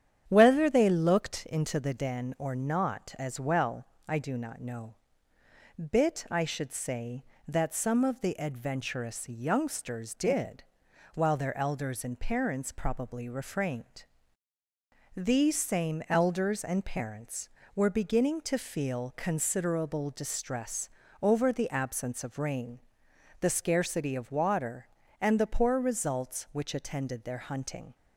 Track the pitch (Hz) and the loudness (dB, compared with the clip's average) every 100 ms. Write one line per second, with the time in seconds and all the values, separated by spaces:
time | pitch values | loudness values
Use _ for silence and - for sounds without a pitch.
0 | _ _ - 196 233 269 311 262 208 175 | _ _ 4 10 10 10 6 6 6 6
1 | 165 196 - - - 156 151 156 135 120 | 6 4 2 -10 -4 -2 0 -2 -2 -2
2 | 135 123 123 - 143 127 139 165 180 101 | -4 -2 -6 -6 -4 -2 -2 0 0 -4
3 | - - 135 - 135 170 127 120 - _ | -12 -8 -8 -4 0 2 2 -2 -14 _
4 | - 156 139 127 117 - 123 120 113 - | -4 -4 -2 -6 -6 -10 -10 -8 -12 -18
5 | _ _ _ _ _ - - - 160 220 | _ _ _ _ _ -20 -20 -12 0 4
6 | 311 - - 170 160 - 143 - - 120 | 4 0 -4 0 0 -2 -6 -6 -4 -4
7 | 117 123 - _ - 160 160 - 226 233 | -4 -8 -12 _ -2 0 0 0 0 2
8 | 262 254 185 - 151 123 135 135 - 131 | 2 0 -4 -2 -6 -4 -4 -4 -4 -6
9 | 117 - - 117 131 226 311 - - 117 | -6 -8 -10 -6 0 0 0 -6 -8 -8
10 | 113 - 208 262 110 - - _ _ _ | -10 -2 0 0 -2 -10 -20 _ _ _
11 | - - 160 147 135 139 139 139 139 127 | -12 0 2 2 -2 -2 -2 -2 -4 -4
12 | 127 123 - 233 262 135 - - 139 127 | -6 -2 0 2 0 -2 -6 -2 -2 -2
13 | 127 123 120 127 - - 196 120 - - | -6 -8 -6 -8 -6 -2 -2 -4 -10 -20
14 | - _ _ _ _ _ _ _ _ _ | -20 _ _ _ _ _ _ _ _ _
15 | _ - 185 262 294 302 - 180 165 156 | _ -4 2 4 4 2 0 0 0 -2
16 | - 165 175 180 190 208 - 185 - - | 2 4 4 2 0 -2 0 -2 0 -4
17 | 110 107 117 - - - - - 202 220 | -4 -8 -12 -12 -12 -20 -10 0 2 2
18 | 196 220 269 320 - 262 - - 135 123 | 2 4 4 0 -2 -4 -2 -4 -2 -2
19 | 123 - - 160 - 196 175 165 156 156 | -6 -6 -2 0 0 0 0 -2 -2 -4
20 | 143 139 143 - - 123 110 - - - | -4 -6 -6 -6 -6 -8 -6 -10 -10 -14
21 | - - 196 226 254 247 226 139 131 - | -20 0 2 4 2 0 -2 -2 -2 -4
22 | 123 120 123 - 147 131 117 123 _ _ | -6 -6 -8 -4 -2 -2 -6 -12 _ _
23 | _ _ - - - - - 170 180 170 | _ _ -20 -2 0 0 2 2 2 -2
24 | 143 131 117 143 175 196 120 127 - _ | -2 -4 -2 0 2 0 -2 -8 -16 _
25 | _ _ 208 214 214 - 240 262 254 220 | _ _ 2 4 4 4 4 4 0 0
26 | 151 131 131 - - 143 143 143 - 143 | -2 -2 -4 -10 -8 -6 -4 -6 -6 -6
27 | 135 123 123 123 - 135 131 120 120 - | -4 -6 -8 -10 -6 -6 -6 -10 -16 -20
28 | _ | _